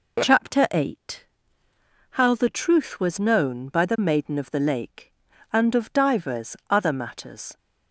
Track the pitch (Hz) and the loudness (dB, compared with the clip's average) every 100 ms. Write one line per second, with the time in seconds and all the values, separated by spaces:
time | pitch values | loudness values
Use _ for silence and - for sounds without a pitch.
0 | _ - - 262 - 277 277 165 139 - | _ -2 2 2 2 0 0 0 -2 -8
1 | - - _ _ _ _ _ _ _ _ | -16 -18 _ _ _ _ _ _ _ _
2 | _ - 247 240 240 - - 339 - - | _ 0 2 2 0 0 2 2 2 -4
3 | 180 165 208 220 139 123 135 165 180 220 | -4 -2 0 2 0 -4 -4 0 0 0
4 | 185 151 - 143 135 143 143 131 110 - | 2 0 0 -6 -4 -2 0 -2 -6 -16
5 | - _ _ _ - 226 233 247 220 277 | -20 _ _ _ -2 0 2 0 0 0
6 | 277 233 143 120 113 - _ 202 180 135 | 2 0 -2 -6 -6 -16 _ 0 0 -4
7 | 120 - 131 113 - - _ _ _ | -8 -12 -18 -16 -18 -20 _ _ _